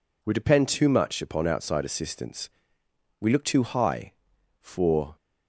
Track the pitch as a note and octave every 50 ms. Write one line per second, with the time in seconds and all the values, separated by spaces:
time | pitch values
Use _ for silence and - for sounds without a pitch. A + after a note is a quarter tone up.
0 | _ _ _ _ _ G#2+ G#2 A2 - - D3+ C#3+ C#3 - - - D3 C#3+ C3+ A2+
1 | D#2+ - - - - - - D#2+ D#2+ E2 D#2+ - - - E2 D2 C#2 C#2 - -
2 | D#2 - - - B1 A1+ - - - - _ _ _ _ _ _ _ _ _ _
3 | _ _ _ _ G#2 A2 B2+ C#3+ - - - C#3 A#2+ - - B2+ A#2 F2 C2+ A#1
4 | - - _ _ _ _ _ _ _ _ _ _ _ - - - F2+ E2 D#2+ D#2
5 | D2 C#2+ D#2 _ _ _ _ _ _